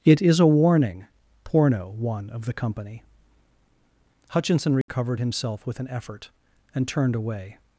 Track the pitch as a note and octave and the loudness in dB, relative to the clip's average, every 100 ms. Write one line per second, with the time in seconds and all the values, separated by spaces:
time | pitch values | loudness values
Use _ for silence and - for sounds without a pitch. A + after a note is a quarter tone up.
0 | - D#3 F3+ E3 E3 D3+ E3 E3 A#2 F2+ | 6 6 6 6 6 6 4 4 2 -4
1 | - _ _ _ - D#3+ D3 G#2+ F#2 G#2+ | -18 _ _ _ -2 2 4 2 -4 -6
2 | A#2 G#2+ G2+ A#2+ A2+ - A#2 G#2+ G#2 A2+ | -6 -6 -8 -8 -8 -4 -6 -6 -12 -16
3 | _ _ _ _ _ _ _ _ _ _ | _ _ _ _ _ _ _ _ _ _
4 | _ _ _ E3 - E3+ D#3+ C3+ - B2+ | _ _ _ -4 0 0 2 0 -2 -6
5 | A#2+ A#2+ A#2+ - A#2+ G#2+ - A#2+ B2+ B2 | -4 -4 -4 -4 -8 -8 -10 -10 -10 -10
6 | - G#2 - _ _ _ _ C3 B2+ D#3 | -12 -18 -20 _ _ _ _ -6 -4 0
7 | C3 A#2 A2 G#2 F#2+ - _ | 0 0 -4 -8 -12 -18 _